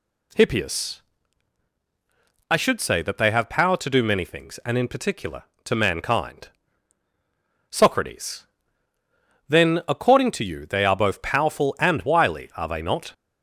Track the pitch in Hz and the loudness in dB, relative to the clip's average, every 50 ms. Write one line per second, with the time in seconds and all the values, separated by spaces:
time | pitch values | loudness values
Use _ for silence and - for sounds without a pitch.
0 | _ _ _ _ _ _ - - 220 - 143 101 71 65 - - - - - - | _ _ _ _ _ _ 2 2 2 4 4 -4 -4 -4 -6 -8 -8 -8 -12 -14
1 | _ _ _ _ _ _ _ _ _ _ _ _ _ _ _ _ _ _ _ _ | _ _ _ _ _ _ _ _ _ _ _ _ _ _ _ _ _ _ _ _
2 | _ _ _ _ _ _ _ _ _ _ 165 156 - 262 262 208 - - 101 85 | _ _ _ _ _ _ _ _ _ _ -2 0 2 -2 -2 -2 -2 -2 -2 0
3 | 80 - 98 - 113 107 107 117 110 - - - 165 185 185 - - 143 131 131 | 0 -4 -2 0 0 2 2 2 -2 0 0 0 2 2 2 0 -2 0 2 2
4 | 117 110 104 92 85 - - 71 - - - - _ 120 120 123 127 123 - 127 | 2 2 0 -2 -2 -6 -10 -16 -16 -16 -20 -12 _ -4 -2 -2 -2 -4 -6 -6
5 | - 202 185 - - 98 69 64 - _ _ _ _ - 123 110 107 98 85 82 | -6 -6 -6 -6 -10 -10 -10 -12 -18 _ _ _ _ -4 -2 0 0 0 0 -2
6 | - - 117 104 69 62 - - - - _ _ _ _ _ _ _ _ _ _ | -2 -2 -2 -2 -2 -6 -14 -20 -20 -20 _ _ _ _ _ _ _ _ _ _
7 | _ _ _ _ _ _ _ _ _ _ _ _ _ _ - - 220 - - - | _ _ _ _ _ _ _ _ _ _ _ _ _ _ 4 4 4 4 4 0
8 | 82 - - - - - - - _ _ _ _ _ _ _ _ _ _ _ _ | -4 -4 -10 -12 -12 -12 -14 -14 _ _ _ _ _ _ _ _ _ _ _ _
9 | _ _ _ _ _ _ _ _ _ - 143 165 170 165 165 170 - - 139 _ | _ _ _ _ _ _ _ _ _ 2 4 4 4 4 2 -2 -2 -4 -6 _
10 | - - 262 277 262 240 - - 113 92 78 71 76 - - 98 101 98 95 98 | 4 4 6 6 4 0 -2 -4 -6 -6 -8 -10 -8 -4 0 2 2 2 4 4
11 | 104 98 92 - - - - 139 151 156 - - 147 139 - - 151 175 170 131 | 2 0 0 -2 -6 -2 0 0 0 0 0 0 -2 -2 0 0 0 0 0 0
12 | - 135 160 170 156 104 80 69 65 - _ - 85 78 82 80 82 87 120 170 | 0 0 2 4 2 2 0 -6 -12 -14 _ -8 -6 -6 -4 -6 -2 -4 -4 -4
13 | - - - _ _ _ _ _ | -4 -14 -20 _ _ _ _ _